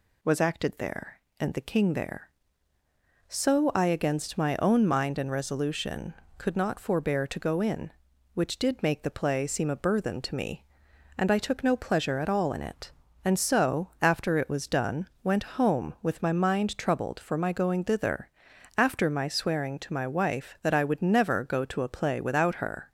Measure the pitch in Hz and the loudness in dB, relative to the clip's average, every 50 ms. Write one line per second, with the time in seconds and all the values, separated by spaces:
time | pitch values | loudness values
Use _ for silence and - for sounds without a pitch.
0 | _ _ _ _ _ 160 156 - 165 165 165 - - 147 - - 107 80 - - | _ _ _ _ _ 0 2 4 2 0 2 0 -4 -4 -2 -4 -6 -6 -6 -8
1 | - - - _ _ _ _ _ 156 147 - - - - - 220 208 185 147 - | -12 -12 -18 _ _ _ _ _ -6 -4 -4 -6 -8 -2 0 2 2 2 2 -2
2 | - - - - - _ _ _ _ _ _ _ _ _ _ _ _ _ _ _ | -4 -6 -8 -12 -14 _ _ _ _ _ _ _ _ _ _ _ _ _ _ _
3 | _ _ _ _ _ _ - - - 277 277 285 302 294 - 190 180 175 170 160 | _ _ _ _ _ _ -8 0 2 4 4 4 4 2 2 2 2 2 2 2
4 | - 151 147 151 - - - - 156 147 139 - - 185 233 240 226 175 139 135 | 2 0 0 0 -4 -4 -2 0 0 0 2 2 4 4 6 6 6 4 4 2
5 | 135 139 139 143 135 135 135 135 135 - 139 135 143 147 151 - - - - - | 0 0 -2 -2 -2 -2 -2 -4 -4 -4 -4 -2 -2 -2 -2 -4 -6 -6 -6 -6
6 | - - - - - - - - - 196 165 190 185 208 - - - - 190 165 | -8 -10 -12 -14 -20 -20 -20 -6 -4 -2 0 0 -2 -2 -4 -6 -2 0 0 0
7 | 147 151 143 139 139 139 - 170 - 160 160 170 208 226 165 - - 160 - _ | 2 0 0 0 -2 -2 -6 -4 -2 0 0 2 0 0 -2 -2 -6 -10 -12 _
8 | _ _ _ _ _ _ _ - 170 - - _ 247 262 262 - - 156 151 - | _ _ _ _ _ _ _ -2 -2 -2 -2 _ 0 0 0 2 0 0 0 0
9 | - 147 - - - 147 135 135 139 143 - - 165 151 143 139 - 175 208 214 | -4 -6 -4 -2 0 0 0 0 -2 -2 -2 -2 0 -2 -2 0 0 0 0 0
10 | 190 135 98 127 131 - - 135 - - - - _ _ _ _ _ _ - - | 0 -2 -4 -4 -6 -6 -6 -4 -4 -6 -8 -10 _ _ _ _ _ _ -20 -20
11 | - - - - 185 190 208 208 - - 262 - - 254 254 247 - - 185 160 | -20 -14 -4 -2 0 2 2 0 0 -2 -4 0 2 0 0 0 0 0 0 0
12 | - 151 135 135 151 175 196 202 180 143 - 73 71 - - _ - - - - | 0 0 -2 -2 0 0 0 0 0 0 -2 -4 -6 -8 -10 _ -18 -18 -18 -20
13 | _ _ _ - - 190 190 185 - - 269 226 156 131 131 151 190 - _ _ | _ _ _ -4 0 0 2 2 2 2 4 4 4 4 2 -2 -4 -6 _ _
14 | - 165 165 - - - 165 156 - - 143 143 - - - 139 113 104 113 151 | 2 2 2 2 0 0 2 2 0 0 -4 -6 -2 0 0 0 0 0 -2 -4
15 | 185 - _ _ - 190 190 202 - - - - 254 226 160 123 - 76 - _ | -6 -8 _ _ -2 0 0 0 -2 -4 0 2 4 4 4 2 -2 -6 -10 _
16 | - 165 156 - - 165 165 175 185 185 190 196 208 208 - - - - 170 - | -4 -4 -2 0 0 0 2 2 2 2 2 2 0 -2 -2 -2 0 0 0 0
17 | 117 - - - - - 151 156 175 180 175 - 185 180 180 180 175 - 220 214 | 0 -6 -6 -10 -6 -4 -2 -2 0 -2 0 0 0 0 0 0 0 0 0 0
18 | - 107 71 - - _ _ _ - - - - - - _ - 240 269 - - | 0 -2 -2 -2 -8 _ _ _ -20 -20 -20 -20 -20 -6 _ 2 2 2 2 0
19 | 185 156 147 143 135 151 - - - 175 160 151 139 135 135 143 - - 160 139 | 0 0 2 0 -4 -2 -4 -2 -2 0 0 0 -2 -4 -6 -10 -8 -6 -4 -4
20 | 127 127 139 175 196 170 - 131 - - - _ - 160 151 147 147 143 151 - | -4 -2 -2 0 0 0 -2 -4 -6 -10 -20 _ -2 2 2 2 2 2 0 0
21 | 180 180 208 240 226 170 123 98 127 - - 131 135 - - 147 127 123 - - | 2 4 4 4 4 2 0 -2 -2 -2 -2 -2 -2 -2 -2 -4 -4 -4 -4 -2
22 | - 147 127 120 - 127 127 147 165 175 - - - - - - - _ | -2 -2 -2 -2 -2 0 2 2 2 2 0 -2 -6 -6 -6 -10 -12 _